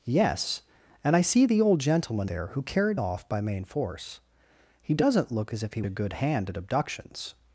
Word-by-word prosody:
"Yes, - - +1 0.4
and 145 +4 +4
I 175 - +6
see 245 +9 +7
the 225 -4 +4
old 200 -6 +5
gentleman 130 - 0
there 90 -2 -5
who 135 - -5
carried 200 +9 0
off 90 0 -4
by 105 - -2
main 100 -3 -4
force. 95 - -7 0.6
He 150 - -1
doesn't 195 - +3
look 110 0 -4
as 110 0 -5
if 110 - -6
he 110 - -4
a - - -2
good 100 0 -5
hand 135 -8 -1
at 100 - -8
abductions!" 95 0 -5
120 Hz, 200 wpm, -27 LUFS, -, 0.6 s, see